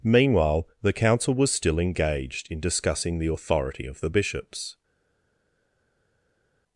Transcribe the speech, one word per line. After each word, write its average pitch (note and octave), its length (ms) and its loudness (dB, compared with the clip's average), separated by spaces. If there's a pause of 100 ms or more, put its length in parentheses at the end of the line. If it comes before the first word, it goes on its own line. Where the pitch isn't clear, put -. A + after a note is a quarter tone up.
Meanwhile A2 640 4 (140)
the G2+ 120 2
council A2+ 420 2
was C3+ 160 2
still D#2+ 280 0
engaged D#2 720 -2
in D#2+ 80 -6
discussing E2+ 600 -2
the D#2+ 140 0
authority C#2+ 540 -4
of C2 140 -12
the E2 120 -4
bishops. - 680 -4 (2000)